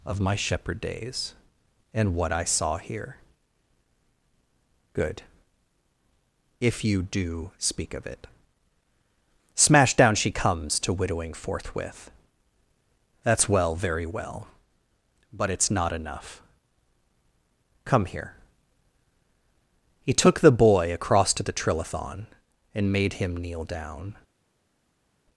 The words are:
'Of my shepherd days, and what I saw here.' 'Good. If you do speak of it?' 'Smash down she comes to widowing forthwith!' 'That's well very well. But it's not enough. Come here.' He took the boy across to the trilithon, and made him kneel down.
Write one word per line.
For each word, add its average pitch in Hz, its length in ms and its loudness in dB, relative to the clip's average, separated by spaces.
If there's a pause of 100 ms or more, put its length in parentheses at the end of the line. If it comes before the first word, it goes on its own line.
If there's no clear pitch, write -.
'Of 95 160 -6
my 98 160 0
shepherd - 460 -6
days, 85 540 -8 (580)
and 104 220 0
what 85 160 -2
I 85 120 -2
saw 80 340 -2
here.' 113 400 -12 (1800)
'Good. 82 300 -4 (1400)
If 120 240 0
you 101 200 2
do 85 540 -4
speak - 360 -4
of - 140 -10
it?' - 200 -14 (1300)
'Smash 143 400 6
down 113 200 8
she 107 160 0
comes 82 480 -2
to - 140 -2
widowing 82 400 -4
forthwith!' - 760 -10 (1120)
'That's 113 260 2
well 87 260 2
very 85 300 -4
well. 82 420 -10 (840)
But 101 200 -2
it's - 200 0
not 85 220 0
enough. 78 480 -10 (1400)
Come 117 200 2
here.' - 300 -12 (1700)
He 135 120 -2
took - 260 4
the 160 120 10
boy 104 400 6
across 98 420 2
to - 100 -4
the - 100 -4
trilithon, 82 720 -4 (480)
and 101 180 0
made 98 220 2
him 87 240 -4
kneel 85 280 -8
down. 80 520 -10 (1200)